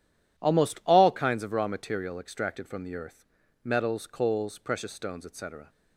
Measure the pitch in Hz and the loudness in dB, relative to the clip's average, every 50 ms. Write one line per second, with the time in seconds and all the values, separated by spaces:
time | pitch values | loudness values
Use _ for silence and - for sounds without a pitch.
0 | _ _ _ _ _ _ _ _ - 151 160 165 147 139 - - _ - 170 185 | _ _ _ _ _ _ _ _ 0 4 4 4 4 2 -2 -8 _ 6 8 8
1 | 190 180 180 - 147 131 120 107 110 101 107 113 107 104 101 95 - - 110 98 | 8 8 6 2 0 0 0 0 -4 -2 -2 -2 0 -2 -4 -8 -6 -6 -6 -4
2 | 92 90 87 90 90 - - - 110 92 - - 95 - - 95 90 90 90 87 | -4 -6 -8 -10 -12 -12 -8 -6 -6 -6 -6 -8 -12 -10 -10 -10 -8 -8 -8 -8
3 | 82 78 _ _ _ _ _ _ _ _ _ _ _ 120 120 120 117 113 113 110 | -10 -12 _ _ _ _ _ _ _ _ _ _ _ -2 0 0 0 0 -4 -4
4 | - - - - 127 113 110 107 107 104 - - _ - 120 - - 104 - - | -8 -14 -4 0 0 2 2 0 -2 -4 -8 -12 _ -4 -4 -4 -4 -12 -10 -8
5 | - 98 90 85 82 87 - - 101 85 80 76 73 _ _ _ _ _ _ | -8 -8 -8 -10 -12 -14 -12 -12 -12 -12 -12 -14 -18 _ _ _ _ _ _